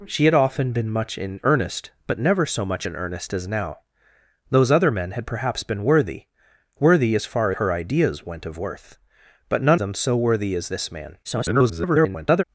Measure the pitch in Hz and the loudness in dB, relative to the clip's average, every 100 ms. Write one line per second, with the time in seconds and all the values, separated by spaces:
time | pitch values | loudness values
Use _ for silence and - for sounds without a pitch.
0 | 202 - 151 160 131 - 131 120 110 110 | -8 2 4 4 2 0 -2 -2 -2 -4
1 | 110 - 95 98 123 147 87 - - _ | -4 -6 -8 -2 0 2 0 -6 -14 _
2 | - 113 139 196 151 - 98 92 92 78 | -8 -2 0 0 0 -2 -4 -4 -4 -6
3 | 90 90 - 95 90 107 87 - _ _ | -6 -6 -4 -6 -2 -4 -4 -8 _ _
4 | _ _ _ _ _ 135 127 151 175 107 | _ _ _ _ _ 2 6 4 4 0
5 | 90 120 120 113 127 - - 101 107 156 | -6 -8 -8 -4 -4 -6 -6 -2 2 2
6 | 98 - _ _ _ _ _ _ 147 175 | 2 -6 _ _ _ _ _ _ 4 4
7 | 117 107 - 123 107 95 101 87 87 147 | 4 2 0 -2 0 0 0 -2 -2 0
8 | 143 73 - 82 85 80 92 71 - - | 0 -2 -10 -10 -10 -8 -8 -8 -16 -20
9 | _ _ _ _ _ 117 131 165 101 101 | _ _ _ _ _ 0 4 2 2 -4
10 | - 120 120 110 101 90 82 92 - 82 | -2 0 2 0 0 -4 -4 -8 -8 -10
11 | 71 - - 117 - 123 123 82 175 156 | -14 -16 -8 -6 0 2 2 0 0 2
12 | 156 85 80 175 - | 2 0 0 2 2